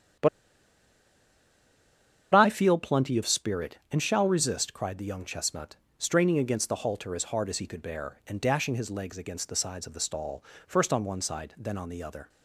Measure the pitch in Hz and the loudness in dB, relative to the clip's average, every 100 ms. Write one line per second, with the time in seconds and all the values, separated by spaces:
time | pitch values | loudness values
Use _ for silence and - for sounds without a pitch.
0 | _ _ 151 _ _ _ _ _ _ _ | _ _ 0 _ _ _ _ _ _ _
1 | _ _ _ _ _ _ _ _ _ _ | _ _ _ _ _ _ _ _ _ _
2 | _ _ _ 196 214 - 196 170 - 135 | _ _ _ 8 8 6 4 4 4 2
3 | 131 120 - - 110 92 80 - _ 151 | 4 0 2 0 0 -2 -4 -10 _ -2
4 | - 214 196 180 139 87 - - 98 92 | 2 2 4 4 2 0 -4 -4 -6 -4
5 | 98 95 90 - - 82 76 - _ _ | -8 -8 -8 -6 -6 -6 -12 -16 _ _
6 | - 170 180 160 123 117 - 101 117 104 | 2 4 4 2 2 -2 -2 -2 -2 -4
7 | 98 87 - 113 101 90 95 87 85 80 | -6 -6 -2 -2 -2 -4 -6 -8 -8 -6
8 | 71 - - 104 123 143 143 123 104 101 | -8 -12 -10 -2 2 2 0 -2 -4 -6
9 | 95 92 90 85 - 90 92 92 80 78 | -8 -10 -10 -10 -6 -4 -4 -8 -12 -6
10 | - 80 76 - - - - 180 - 123 | -6 -4 -6 -8 -14 -20 -2 0 2 0
11 | 98 95 - 78 78 - 107 101 87 87 | -2 -4 -6 -6 -10 -10 -8 -6 -6 -8
12 | 80 73 67 _ | -10 -12 -16 _